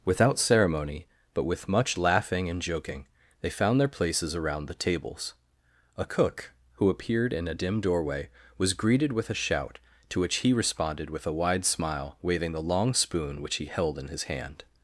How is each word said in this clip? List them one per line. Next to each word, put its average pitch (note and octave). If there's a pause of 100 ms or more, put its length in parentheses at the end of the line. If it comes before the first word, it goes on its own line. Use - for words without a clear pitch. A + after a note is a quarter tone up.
Without A2+
ceremony D#2 (280)
but E2
with E2+
much G#2+
laughing F2+
and F2
joking, D2+ (340)
they -
found A2
their C#3
places E2
around D2+
the C#2+
tables. - (640)
A -
cook, - (220)
who -
appeared A#2
in E2+
a D#2+
dim F#2
doorway D#2 (280)
was F#2
greeted C3
with A2
a G#2
shout, - (300)
to -
which F2
he B2+
responded D#2
with D#2
a D#2
wide F2
smile, D2+
waving E2+
the D#2+
long F#2
spoon C#2+
which C#2+
he D2
held D2+
in C#2
his D#2
hand. D2+ (200)